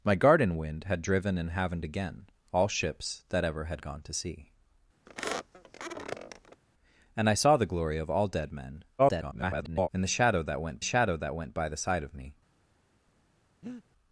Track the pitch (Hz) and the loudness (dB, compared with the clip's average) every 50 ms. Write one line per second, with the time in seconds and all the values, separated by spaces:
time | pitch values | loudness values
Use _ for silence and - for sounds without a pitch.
0 | _ 104 101 87 - 139 160 165 131 92 85 80 78 78 78 78 80 95 98 85 | _ 4 4 8 8 8 8 8 6 2 2 0 -2 -4 -6 -8 -2 -2 -2 0
1 | 80 98 95 95 90 101 95 87 82 82 85 98 92 87 87 85 78 78 76 95 | 2 2 2 2 4 2 0 0 -2 -2 -2 -2 -2 -2 -2 -4 -6 -4 -4 -4
2 | 98 87 - - 98 - _ _ _ _ - 90 95 101 - - - 80 71 _ | -4 -4 -6 -10 -16 -20 _ _ _ _ 2 2 2 4 2 -2 -2 -2 -4 _
3 | - - - - _ _ - 90 85 82 76 78 78 82 80 - - 76 71 76 | -10 -10 -10 -12 _ _ 0 0 0 0 -2 -2 -4 -6 -6 -6 -6 -10 -10 -10
4 | 73 - 76 - - 87 78 80 78 _ _ _ _ _ _ _ _ _ _ _ | -10 -8 -8 -6 -6 -6 -8 -8 -14 _ _ _ _ _ _ _ _ _ _ _
5 | _ - - - - - - - - _ _ - _ - - - - 339 339 311 | _ -14 -10 -6 -4 -4 -4 -6 -8 _ _ -20 _ -20 -18 -14 -14 -12 -12 -12
6 | - - - - - - - - _ - - _ _ _ _ _ _ _ _ _ | -10 -10 -10 -10 -12 -16 -18 -20 _ -20 -20 _ _ _ _ _ _ _ _ _
7 | _ _ _ - 110 110 104 104 - 143 151 131 107 82 92 85 82 78 78 80 | _ _ _ 2 2 4 4 6 6 6 6 6 4 0 0 -2 -2 0 -2 -2
8 | 80 80 78 95 104 98 - 85 76 - 76 71 65 65 69 82 - _ _ - | -2 0 2 2 2 2 0 -4 -4 -4 -8 -12 -12 -12 -14 -16 -18 _ _ 4
9 | 131 139 95 82 78 69 - - - 90 - - 76 82 82 90 92 - - 92 | 4 4 4 0 -6 -8 -8 -4 -4 -4 -4 -4 -6 -4 0 0 0 0 0 0
10 | 95 92 - - 123 120 104 85 78 76 73 69 80 82 67 - - - - 123 | 0 0 2 4 4 4 4 2 0 -2 -4 -4 -4 -6 -8 -6 -6 -2 2 2
11 | 120 101 85 78 78 71 71 82 80 64 - 87 80 78 78 - - 98 90 82 | 2 2 0 -2 -2 -4 -4 -6 -8 -6 -4 -4 -4 -4 -4 -6 -2 -2 -2 -2
12 | 73 69 - 69 65 71 - _ _ _ _ _ _ _ _ _ _ _ _ _ | -2 -6 -12 -14 -16 -16 -18 _ _ _ _ _ _ _ _ _ _ _ _ _
13 | _ _ _ _ _ _ _ _ _ _ _ _ - 233 254 233 _ _ _ _ | _ _ _ _ _ _ _ _ _ _ _ _ -14 -14 -14 -14 _ _ _ _
14 | _ _ | _ _